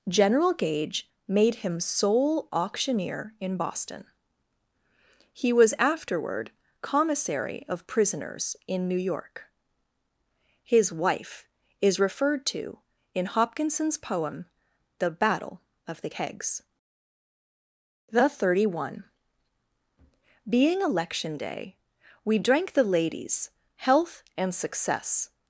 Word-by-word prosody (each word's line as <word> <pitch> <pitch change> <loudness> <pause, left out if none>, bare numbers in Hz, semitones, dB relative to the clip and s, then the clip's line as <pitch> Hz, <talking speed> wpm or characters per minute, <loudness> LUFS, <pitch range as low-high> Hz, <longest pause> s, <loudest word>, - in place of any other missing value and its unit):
General 225 - +5
Gage 155 - -3 0.2
made 215 +4 +4
him 185 -8 -5
sole 240 - +2
auctioneer 215 - -2
in 190 -1 -4
Boston. 175 - -4 1.3
He 250 -3 0
was 230 -2 +8
afterward 300 +6 -1 0.3
commissary 295 0 0
of 180 -2 -7
prisoners 215 - 0
in 185 0 -2
New 180 0 -1
York. 185 -1 -6 1.2
His 225 -7 +4
wife 170 +3 -2 0.3
is 195 -2 +4
referred 275 +8 +1
to - - -3 0.4
in 180 -1 -1
Hopkinson's 300 +9 +1
poem, 180 - -5 0.5
"The 180 -2 0
Battle 215 +7 -1 0.3
of - - -10
the - - -7
Kegs." - - -4 1.5
the 245 +5 +5
thirty 200 -6 +2
one. 205 +6 -7 1.4
Being 285 - +4
election 165 - -2
day 190 - -9 0.5
we 215 0 +3
drank 265 - +2
the 275 - +5
Ladies 165 -5 +1 0.3
health 295 +6 +2
and 185 -1 -1
success. - - +1
215 Hz, 100 wpm, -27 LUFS, 185-275 Hz, 1.5 s, was